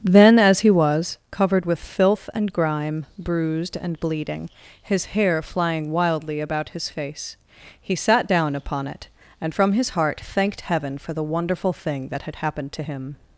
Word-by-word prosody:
Then 205 +4 +10
as 195 -3 +7
he 215 -1 +7
was, 160 -2 +2
covered 190 -2 +1
with 170 -2 0
filth 195 0 +1
and 210 -2 -2
grime, 155 -2 -2
bruised 170 -1 -3
and 170 -3 -6
bleeding, 150 - -5 0.3
his 195 -4 -1
hair 185 -6 +1
flying 165 -2 -2
wildly 160 -3 -1
about 155 0 -4
his 170 - -6
face, 150 -1 -8 0.4
he 190 - -3
sat 225 +7 +3
down 165 -7 +1
upon 140 0 -5
it, - - -12 0.3
and 160 0 -4
from 195 +3 +2
his 250 +4 +1
heart 155 -4 -1
thanked 195 +1 -2
heaven 140 -5 -3
for 160 +3 -9
the 155 - -3
wonderful 170 +4 -2
thing 140 -5 -6
that 140 - -7
had 155 - -10
happened 150 -2 -5
to 155 - -7
him. 140 -2 -8
165 Hz, 175 wpm, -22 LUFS, 150-190 Hz, 0.4 s, Then